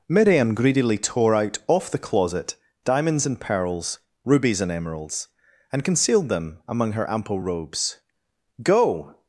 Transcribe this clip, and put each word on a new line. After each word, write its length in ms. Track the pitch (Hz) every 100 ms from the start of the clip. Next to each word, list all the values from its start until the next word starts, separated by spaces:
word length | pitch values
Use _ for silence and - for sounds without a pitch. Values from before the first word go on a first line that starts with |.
| -
Miriam 440 | 180 214 165 113
greedily 420 | 107 131 135 120 104
tore 380 | - 123 113
out 240 | 107 107 - -
off 240 | 180 -
the 60 | -
closet 580 | - 107 90 87 - - _ _
diamonds 420 | - 131 160 156
and 140 | 143 120
pearls, 600 | - 101 90 87 85 - _ _
rubies 360 | 120 139 123 95
and 100 | 92
emeralds, 560 | 85 82 80 78 - - _ _ _ _
and 120 | 135
concealed 460 | 160 165 - 226 143
them 300 | 90 80 82 -
among 260 | 117 110
her 160 | 110 -
ample 300 | 110 101 98
robes 640 | 90 85 76 - - - _ _ _ _ _ -
'Go! 520 | 117 214 208 87 73 -